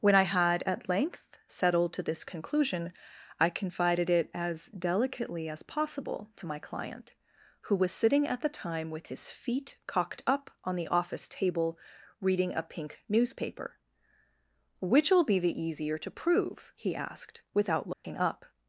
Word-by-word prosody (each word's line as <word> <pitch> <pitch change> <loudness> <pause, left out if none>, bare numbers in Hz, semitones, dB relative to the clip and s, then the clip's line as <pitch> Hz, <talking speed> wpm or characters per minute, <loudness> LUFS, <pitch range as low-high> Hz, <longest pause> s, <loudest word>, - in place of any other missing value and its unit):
When 205 -1 +7
I 195 - +9
had 175 -2 +3
at 185 0 -2
length 205 - -1
settled 175 -1 +3
to 180 - -3
this 160 0 0
conclusion 180 - -1 0.5
I 165 +2 +5
confided 175 -1 +1
it 170 -2 +3
as 170 -1 -3
delicately 190 -1 -1
as 155 0 -3
possible 295 -8 -3
to - - -10
my 150 -2 -5
client, - - -8 0.5
who 205 - +2
was 185 -1 +3
sitting 285 +6 +5
at 250 -3 -2
the 300 - +1
time 165 - -4
with 160 +1 -8
his - - -2
feet 265 +3 -4
cocked - - -1
up 280 +1 +1
on 185 0 -2
the 170 -2 -3
office 175 0 0
table, 165 -3 0 0.4
reading 185 -2 +2
a 160 - -1
pink 155 -2 -9
newspaper. 235 +4 0 1.0
"Which'll 305 - +6
be 210 -9 +3
the 175 -1 +1
easier 155 -1 -2
to - - -7
prove?" 350 +4 0
he - - -3
asked, - - -6
without 205 -6 +2
looking - - -8
up. - - -1
180 Hz, 155 wpm, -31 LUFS, 170-230 Hz, 1.0 s, I